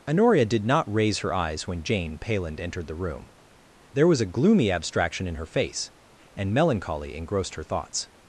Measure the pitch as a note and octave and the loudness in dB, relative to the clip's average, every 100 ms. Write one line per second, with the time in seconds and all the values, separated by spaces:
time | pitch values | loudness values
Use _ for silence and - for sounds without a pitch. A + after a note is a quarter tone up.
0 | - E3 A#3 F#3 A2 A2+ G#2+ D3 G#2 G#2+ | 0 4 6 6 4 2 2 2 2 2
1 | G#2+ G2 G2 F#2 E2 D#2 - F2 D#2 G#2+ | 2 2 -2 -2 -2 -4 -6 -6 -2 -2
2 | E2 D#2 - G#2 E2 D2+ E2+ F#2 D2+ D#2+ | -2 -8 -4 -4 -4 -6 -8 -8 -10 -6
3 | F2+ C2+ - - _ _ _ - - C#3 | -6 -8 -14 -20 _ _ _ -20 -8 2
4 | E3 C#3+ G2 A2 F3 A3 G#2+ F2 - G#2 | 4 4 0 2 4 6 4 0 -2 0
5 | E2+ - F#2 D#2+ E2 C#3 G2+ - - - | 0 -2 -6 -6 -4 -2 -2 -4 -12 -14
6 | _ - - - G2 A#2 E3+ G#2+ - D2+ | _ -20 -16 -6 0 2 2 0 -4 -6
7 | D2 C#2+ E2 G2 F2+ - D#2 F#2 - - | -6 -10 -2 -2 -2 -8 -6 -6 -6 -10
8 | - - | -10 -18